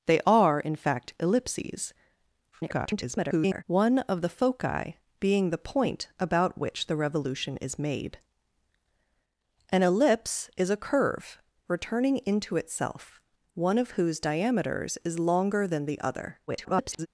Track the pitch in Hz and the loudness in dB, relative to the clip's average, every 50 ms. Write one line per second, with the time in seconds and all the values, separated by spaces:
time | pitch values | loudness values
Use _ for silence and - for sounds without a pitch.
0 | _ - 165 - - 190 220 226 202 160 147 147 - 151 156 - - 147 135 123 | _ 4 4 4 6 6 6 8 8 6 4 2 0 -2 -4 0 0 0 0 0
1 | - - - - 165 175 208 247 247 - - - - - - - - - - _ | -4 -10 -6 -2 0 2 2 2 0 -2 -6 -6 -6 -8 -8 -8 -8 -10 -10 _
2 | _ _ _ _ _ _ _ _ _ _ _ - 160 - - 135 - - 214 202 | _ _ _ _ _ _ _ _ _ _ _ -10 -10 -4 -4 -4 -2 -2 -4 -6
3 | - 123 - - 175 143 - 160 156 190 185 180 - - 175 185 214 233 254 262 | -6 -4 -4 -2 -2 0 0 2 2 0 0 -2 -4 0 2 2 4 4 2 2
4 | - - 190 170 165 175 - - 254 254 254 - - 135 - - - - - _ | 2 0 -2 -2 -2 -4 -2 0 0 0 0 0 -4 -4 -2 -4 -6 -8 -12 _
5 | _ _ _ _ - 196 196 202 190 175 - - _ - - 269 247 156 - - | _ _ _ _ 0 2 2 2 2 0 -2 -4 _ -4 0 0 0 0 -2 -6
6 | - - _ - 190 165 180 170 185 180 - - 143 - - - - - 165 151 | -10 -14 _ -6 -2 0 2 2 2 0 0 -4 -6 -6 -4 -6 -4 -4 -2 -2
7 | 151 147 147 151 135 131 131 - - - 135 - - 135 135 - 147 147 135 110 | -2 0 0 -2 -2 -2 -4 -4 -6 -8 -8 -8 -8 -8 -6 -4 -2 -2 -2 -4
8 | - - - - _ _ _ _ _ _ _ _ _ _ _ _ _ _ _ _ | -6 -8 -12 -14 _ _ _ _ _ _ _ _ _ _ _ _ _ _ _ _
9 | _ _ _ _ _ _ _ _ _ _ _ _ _ - 190 185 190 180 180 208 | _ _ _ _ _ _ _ _ _ _ _ _ _ 0 2 4 4 4 6 6
10 | 277 202 220 226 - - - - - - _ - 185 175 208 208 - - - 277 | 6 4 4 2 0 -8 -8 -8 -8 -10 _ -2 0 0 0 -4 -2 0 2 2
11 | 208 135 - - - - - - _ _ _ _ _ - 175 170 - - 226 240 | 2 2 0 -4 -10 -16 -20 -20 _ _ _ _ _ -6 -4 -4 -4 -4 -2 0
12 | 254 269 277 - - 196 202 214 - - 185 160 - - - - 135 - - - | 2 2 0 0 0 0 0 0 0 -2 -4 -4 -4 -4 -4 -4 -4 -4 -4 -10
13 | - - - - _ _ _ _ _ _ _ 175 170 185 202 240 247 - - - | -16 -20 -20 -20 _ _ _ _ _ _ _ -2 0 2 2 2 0 0 0 0
14 | 175 165 156 - - 151 151 160 196 240 254 202 156 - - - - - - - | 0 0 0 -2 -2 -2 0 0 0 2 0 0 0 -2 -4 -4 -4 -6 -8 -6
15 | _ 175 165 170 165 170 175 180 190 202 202 208 202 185 165 147 147 147 147 - | _ -6 -2 0 2 2 2 2 2 2 0 0 0 0 -2 -2 -2 -4 -4 -2
16 | - 131 - - - - - _ _ - - - - - 190 185 - - - - | -4 -4 -4 -4 -10 -10 -14 _ _ -8 -8 -8 -4 -2 -2 -2 -2 -4 -10 -10
17 | 160 - | -10 -10